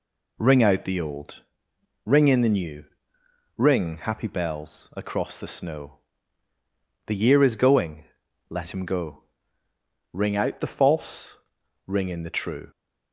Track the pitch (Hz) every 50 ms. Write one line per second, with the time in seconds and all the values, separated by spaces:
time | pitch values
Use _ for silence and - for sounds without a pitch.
0 | _ _ _ _ _ _ _ _ 110 123 135 127 117 104 95 95 - - 95 90
1 | 82 76 71 73 73 - - - _ _ _ _ _ _ _ _ _ _ _ _
2 | _ 107 127 147 151 143 131 123 120 113 107 98 87 80 73 73 76 _ _ _
3 | _ _ _ _ _ _ _ _ _ _ _ - 120 147 139 110 92 82 80 78
4 | - 110 110 - - 104 - 92 87 82 78 76 76 - - - - - - 98
5 | - - - 101 87 - - - 101 92 - - - 87 78 76 73 71 - _
6 | _ _ _ _ _ _ _ _ _ _ _ _ _ _ _ _ _ _ _ _
7 | _ - 107 95 107 120 139 143 139 131 113 107 127 131 143 127 90 80 78 78
8 | - _ _ _ _ _ _ _ _ _ 82 87 85 - - 95 92 87 95 90
9 | 85 78 73 - _ _ _ _ _ _ _ _ _ _ _ _ _ _ _ _
10 | _ _ - 92 104 104 101 101 110 139 135 - - - - - 139 139 151 -
11 | - - - - - - - _ _ _ _ _ _ _ _ _ _ - 95 98
12 | 95 92 87 85 82 85 - - - 87 78 73 78 80 _ _ _ _ _ _
13 | _ _